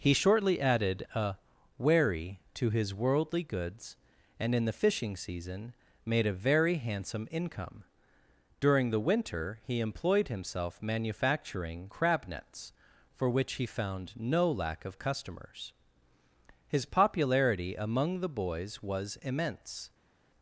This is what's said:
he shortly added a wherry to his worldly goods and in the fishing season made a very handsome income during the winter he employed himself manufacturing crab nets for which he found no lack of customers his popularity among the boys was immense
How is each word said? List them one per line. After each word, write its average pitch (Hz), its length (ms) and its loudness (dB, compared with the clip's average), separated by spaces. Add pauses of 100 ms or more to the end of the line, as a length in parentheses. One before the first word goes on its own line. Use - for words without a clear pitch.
he 143 120 6
shortly 196 460 4
added 107 540 2
a 104 220 -2 (420)
wherry 110 640 2 (160)
to 120 160 0
his 104 200 2
worldly 143 520 0
goods 92 540 -6 (420)
and 120 160 0
in 117 100 2
the 113 80 2
fishing 117 420 0
season 92 580 -8 (340)
made 113 180 4
a 95 160 0
very 160 360 2
handsome 110 520 -6
income 160 540 -6 (760)
during 139 300 4
the 110 100 2
winter 110 600 0
he 120 180 -2
employed 175 480 0
himself 90 540 -6
manufacturing 107 1080 -4
crab 165 380 0
nets - 460 -12 (420)
for 131 160 0
which 127 220 0
he 127 120 -2
found 95 500 -4
no 165 360 2
lack 82 340 -2
of 113 140 -8
customers - 760 -8 (920)
his 135 180 0
popularity 131 880 4
among 135 480 0
the 180 80 -2
boys 95 540 -4
was 98 400 -4
immense 139 680 -6 (520)